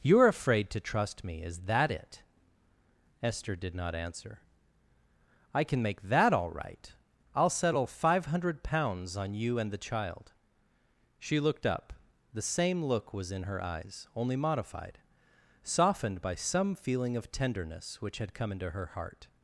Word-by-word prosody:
"You're 215 - +10
afraid 110 - +3
to 110 - -3
trust 105 -1 -3
me, 85 -3 -8
is 85 0 -8
that 110 +6 +3
it?" - - -9 1.0
Esther 115 -2 -2
did 90 0 -7
not 85 -1 -4
answer. 85 0 -8 1.1
"I 145 - +4
can 140 -5 0
make 100 -5 -2
that - - +6
all 85 - +2
right: 80 -1 -12 0.4
I'll 175 - +6
settle 165 -7 +3
five 165 +8 +3
hundred 175 0 -1
pounds 100 - -1
on 100 0 -4
you 120 +2 0
and 110 -2 -1
the 105 - -6
child." - - -5 0.9
She 150 - +1
looked 150 0 +1
up; - - -2 0.4
the 110 - -5
same 175 +7 +2
look 120 -7 -1
was 95 -2 -6
in 95 -1 -5
her 95 -1 -5
eyes, 90 +2 -8
only 120 +3 0
modified, 155 +3 -2 0.6
softened 145 - +3
by 95 -1 -2
some 190 - +1
feeling 125 -6 -1
of 115 - -5
tenderness 95 - -4
which 105 - -6
had 105 -4 -6
come 110 -2 -4
into 90 -1 -5
her 95 +1 -6
heart. 80 - -10
110 Hz, 160 wpm, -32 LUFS, 95-150 Hz, 1.1 s, You're